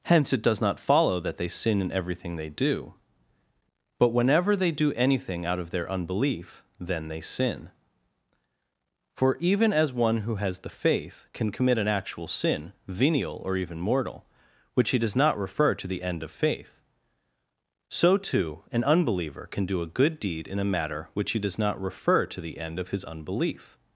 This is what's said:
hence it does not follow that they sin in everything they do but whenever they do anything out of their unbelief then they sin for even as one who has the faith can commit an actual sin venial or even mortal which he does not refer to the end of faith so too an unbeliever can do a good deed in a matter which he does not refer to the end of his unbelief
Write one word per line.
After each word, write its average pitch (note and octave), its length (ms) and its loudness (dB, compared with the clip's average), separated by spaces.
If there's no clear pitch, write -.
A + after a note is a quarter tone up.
hence D#3+ 300 4
it A2+ 80 0
does A2 200 2
not G#2 180 0
follow C#3 400 4
that E2+ 180 -4
they F2+ 100 -2
sin G2+ 340 0
in F#2 100 -2
everything F2 440 -4
they D#2 140 -6
do F#2 460 -2
but B2 100 6
whenever C#3 460 4
they F3+ 160 0
do D3+ 220 0
anything A#2 520 0
out F2+ 140 0
of E2+ 100 -6
their F2 180 -2
unbelief F#2 760 -2
then E2+ 280 -4
they D#2+ 140 -6
sin F#2+ 480 -4
for C3 260 2
even G3 320 2
as D3+ 220 2
one A2+ 280 2
who G#2+ 160 -4
has F#2+ 240 -2
the - 100 -8
faith - 600 -2
can A2 180 -2
commit B2+ 260 2
an G#2 100 0
actual F#2+ 400 -2
sin F2+ 460 -2
venial G2 580 0
or F#2+ 120 0
even F2 220 -4
mortal G#2 460 -2
which A#2+ 160 2
he C3 80 0
does A2 180 0
not C#3+ 220 4
refer G#2 380 0
to - 120 -10
the F2+ 140 -4
end F2 220 -4
of D#2 80 -10
faith - 480 -4
so F3+ 300 4
too E2 540 -2
an A#2 140 0
unbeliever F#2 600 0
can G2+ 180 -2
do F2+ 160 -2
a E2 60 -4
good D3 320 0
deed E2 280 -4
in G2 120 -4
a G2+ 120 0
matter D#2 420 -4
which G#2 200 -2
he A2+ 60 0
does G2 200 -2
not G#2 220 2
refer G#2+ 440 0
to - 160 -10
the E2 160 -8
end E2 220 -6
of F2+ 100 -6
his G2 140 -4
unbelief F2+ 720 -6